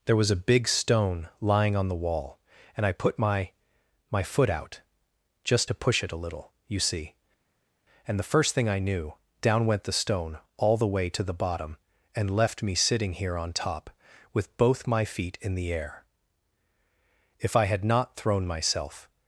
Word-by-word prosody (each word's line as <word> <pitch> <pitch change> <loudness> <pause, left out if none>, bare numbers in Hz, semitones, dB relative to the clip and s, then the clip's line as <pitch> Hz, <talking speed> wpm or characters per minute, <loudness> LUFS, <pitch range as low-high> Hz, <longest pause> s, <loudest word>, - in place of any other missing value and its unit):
There 115 - +5
was 110 -1 +4
a 95 0 -2
big 125 -2 +6
stone 95 -10 +2
lying 105 -1 +3
on 95 -1 0
the 90 - -3
wall 85 -1 -4 0.4
and - - 0
I - - +3
put - - -1
my 100 -3 0 0.6
my - - 0
foot - - +2
out - - -5 0.6
just - - +3
to - - -2
push - - +2
it - - -6
a 80 +1 -7
little, 85 -1 -10
you 100 - -4
see, 80 -3 0 0.9
and 105 -3 -2
the - - -5
first 155 0 +5
thing 125 -5 +1
I 100 -1 0
knew, 90 -6 -3 0.3
down 115 0 +4
went 105 -3 +1
the 95 - -5
stone 85 -9 0 0.2
all 110 +2 +4
the 115 - +2
way 95 -3 0
to 105 - -2
the 95 -2 -5
bottom 85 -3 -4 0.4
and 100 -3 -1
left 115 +1 +1
me 100 -4 -2
sitting 105 0 +3
here 90 0 -4
on 85 0 -5
top 90 - -4 0.4
with - - -3
both 125 +2 +3
my 110 -2 +2
feet 95 -3 -6
in 95 -4 -4
the 90 -1 -4
air. 80 -3 -7 1.3
If - - -3
I 110 - +6
had 105 0 -1
not 125 +3 +2
thrown 100 -4 0
myself 80 -4 -2
100 Hz, 185 wpm, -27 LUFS, 85-110 Hz, 1.3 s, big